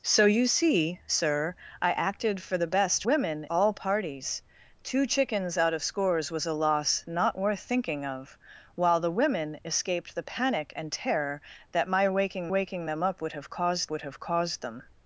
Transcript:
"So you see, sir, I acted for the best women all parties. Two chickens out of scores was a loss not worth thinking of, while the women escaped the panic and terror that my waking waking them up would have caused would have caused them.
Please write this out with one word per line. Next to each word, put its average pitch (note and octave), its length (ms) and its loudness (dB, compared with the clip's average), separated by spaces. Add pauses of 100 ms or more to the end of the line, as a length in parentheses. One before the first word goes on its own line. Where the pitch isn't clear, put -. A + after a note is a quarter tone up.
"So - 220 4
you A3 220 6
see, F3+ 580 2
sir, D3+ 480 0 (280)
I F3 100 2
acted G3 500 0
for - 140 -4
the E3+ 160 0
best F#3 340 2
women F3 440 0
all G3 220 4
parties. F#3+ 720 -4 (420)
Two C4+ 220 2
chickens G3 500 0
out E3 160 4
of D#3+ 100 -2
scores F3 480 0
was D#3+ 160 -2
a E3 60 0
loss D3+ 560 0
not F3 300 0
worth G3 220 0
thinking D#3+ 440 -2
of, C3+ 340 -8 (380)
while E3+ 240 4
the E3+ 160 0
women F#3 480 0
escaped - 500 -4
the - 160 -6
panic A3+ 460 -2
and D#3+ 160 -6
terror D3 480 -2 (320)
that F3 160 2
my F#3+ 220 2
waking F#3+ 400 0
waking F#3 400 -2
them D#3 160 -2
up F#3 180 0
would D#3+ 120 -4
have D3 180 -10
caused F3 400 -2
would D3+ 120 -4
have C#3 180 -12
caused E3+ 420 -2
them. A2+ 240 -10 (200)